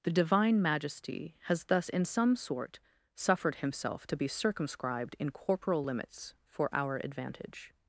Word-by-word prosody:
The 175 - +1
divine 195 +5 +5
majesty 150 -2 -2
has 175 -2 0
thus, 180 -2 +3
in 180 0 +1
some 235 +6 +4
sort, 250 - -6 0.3
suffered 170 -6 +2
himself 140 -1 -4
to 160 - -2
be 140 - 0
circumscribed 135 - -2
in 145 - -1
corporal 185 +1 0
limits 130 -5 -6
for - - -1
our 135 -1 0
advantage. 130 -2 -9
160 Hz, 145 wpm, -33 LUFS, 140-185 Hz, 0.3 s, divine